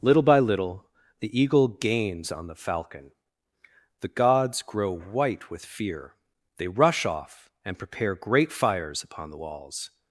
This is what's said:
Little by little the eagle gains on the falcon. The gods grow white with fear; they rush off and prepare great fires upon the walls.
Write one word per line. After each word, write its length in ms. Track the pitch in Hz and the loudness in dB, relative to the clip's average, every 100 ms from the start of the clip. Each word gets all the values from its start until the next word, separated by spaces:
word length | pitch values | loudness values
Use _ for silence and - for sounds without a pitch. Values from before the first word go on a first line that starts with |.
Little 200 | 123 151 | 6 6
by 160 | 147 139 | 8 6
little 480 | 120 98 92 90 _ _ _ _ | 6 2 -2 -6 _ _ _ _
the 200 | 110 120 | -4 0
eagle 280 | 135 143 131 | 4 4 4
gains 640 | 98 107 113 104 87 82 | 0 -2 0 -2 -6 -8
on 160 | 78 85 | -10 -10
the 80 | |
falcon. 560 | 80 - 85 - 71 69 _ _ _ _ _ _ _ _ _ | -10 -4 -4 -6 -16 -20 _ _ _ _ _ _ _ _ _
The 80 | - | -8
gods 560 | - 123 131 127 117 | 2 4 4 2 -4
grow 280 | - 107 101 | -6 -2 -2
white 600 | 87 90 117 139 98 - | -4 -6 -2 -2 -4 -10
with 120 | 85 | -14
fear; 520 | - - 104 78 67 _ _ _ _ - | -14 -8 -8 -8 -12 _ _ _ _ -10
they 100 | 90 | -6
rush 380 | 101 156 - | 4 4 4
off 440 | 104 78 71 - _ _ | -4 -4 -10 -20 _ _
and 140 | 101 90 | -10 -10
prepare 380 | 98 - 110 | -10 -4 -4
great 360 | 92 - 127 156 | -4 0 2 2
fires 520 | - 120 95 78 71 | 0 0 0 -6 -10
upon 260 | - - 80 | -10 -14 -12
the 80 | |
walls. 560 | 76 78 76 69 - - _ _ | -12 -12 -12 -14 -14 -14 _ _